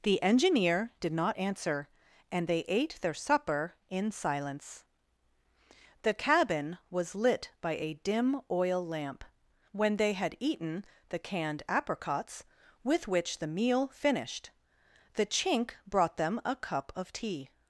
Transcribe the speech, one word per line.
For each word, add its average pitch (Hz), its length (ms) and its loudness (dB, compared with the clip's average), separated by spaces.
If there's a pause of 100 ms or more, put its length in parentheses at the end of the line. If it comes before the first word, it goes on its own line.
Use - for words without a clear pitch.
The 202 200 4
engineer 226 800 4
did 165 100 0
not 165 260 0
answer, 185 520 -2 (420)
and 175 160 -2
they 165 220 0
ate 262 320 0
their 160 140 -2
supper 170 600 0 (140)
in 196 240 -2
silence. 143 720 -6 (1160)
The 214 120 2
cabin 180 640 2 (120)
was 180 260 -2
lit 226 340 0 (100)
by 165 160 -2
a 156 240 -6
dim 247 400 0 (100)
oil 180 360 0
lamp. 151 380 -6 (480)
When 214 240 2
they 208 180 2
had 185 260 -2
eaten 196 460 -2 (240)
the 170 100 -4
canned 156 480 -4
apricots 175 760 -4 (400)
with 294 240 0
which 175 320 0
the 156 80 -4
meal 247 400 2
finished - 640 -2 (640)
the 208 120 2
Chink 233 460 0 (160)
brought 185 300 2
them 175 260 0
a - 140 -4
cup - 360 -4
of 185 200 -8
tea. 160 360 -6 (200)